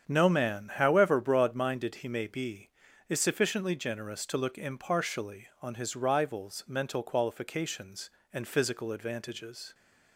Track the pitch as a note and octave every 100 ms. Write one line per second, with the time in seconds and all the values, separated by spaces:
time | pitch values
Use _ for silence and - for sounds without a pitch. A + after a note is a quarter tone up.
0 | - D3 F3+ E3 A#2 G2+ G#2+ - C#3 F3+
1 | G3+ C#3 A#2+ C3 A#2+ A#2+ B2+ C3 A#2 -
2 | B2+ A#2 G#2 C3 B2 G2 - _ - _
3 | _ D#3+ - - G3+ G#3+ F#3+ E3+ C3 G#2+
4 | G#2+ G#2 - C#3 C3 - D#3 C3 - E3+
5 | D#3 - G#2 G2 - _ B2 A#2 A#2 B2+
6 | B2+ C#3 D3+ A2 G2 - - C3 C#3 B2+
7 | A#2 B2+ A#2 - A#2 D#3 E3 - F#2+ G2
8 | - _ _ B2+ A2+ D3 B2 A#2+ A2+ G#2+
9 | A#2 A#2 A#2+ A2+ A2+ B2 - - _ _
10 | _